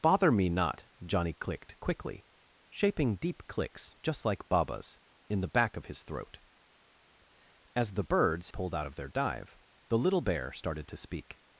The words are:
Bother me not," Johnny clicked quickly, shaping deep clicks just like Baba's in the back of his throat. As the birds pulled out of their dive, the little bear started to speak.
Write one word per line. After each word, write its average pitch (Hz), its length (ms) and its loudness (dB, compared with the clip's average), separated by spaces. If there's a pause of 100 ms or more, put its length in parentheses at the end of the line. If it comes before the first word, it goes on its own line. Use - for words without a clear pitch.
Bother 175 300 6
me 98 180 6
not," 85 360 0 (200)
Johnny 87 280 2
clicked - 460 -8
quickly, - 460 -4 (440)
shaping 143 480 2
deep - 300 -4
clicks - 540 -6
just - 240 -4
like 101 240 -2
Baba's 71 500 0 (300)
in 101 120 0
the 90 60 -2
back 117 300 2
of 143 80 -10
his - 180 -8
throat. - 360 -8 (1400)
As 113 180 0
the 95 100 -2
birds 87 480 2
pulled 92 220 -4
out 76 140 -4
of 73 100 -10
their 69 140 -8
dive, 76 500 -4 (300)
the 113 80 2
little 175 240 2
bear 78 320 -2
started 76 360 -6
to - 80 -10
speak. - 440 -10 (180)